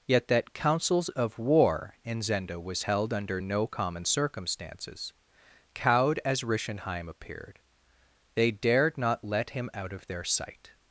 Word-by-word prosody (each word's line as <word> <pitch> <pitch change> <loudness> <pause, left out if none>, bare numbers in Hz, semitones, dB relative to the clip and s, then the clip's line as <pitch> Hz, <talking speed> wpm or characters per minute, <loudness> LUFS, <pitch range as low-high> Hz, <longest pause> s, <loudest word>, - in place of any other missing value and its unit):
Yet 125 -2 +4
that 120 -1 +2
councils 165 +3 +2
of 120 -4 -2
war 145 +7 +4
in 115 -1 -5
Zenda 100 -5 -2
was 90 +1 -4
held 105 +1 0
under 100 -2 -3
no 100 +3 -1
common 85 -5 -5
circumstances. 145 - -2 0.6
Cowed 130 +4 +4
as 135 -1 +1
Rischenheim 100 -6 -4
appeared, - - -14 0.8
they 115 +1 +4
dared 125 +9 +3
not 120 -3 0
let 105 +2 -2
him 125 -3 -5
out 100 -2 -8
of 95 - -12
their 85 -2 -7
sight. - - -2
115 Hz, 145 wpm, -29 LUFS, 95-125 Hz, 0.8 s, Yet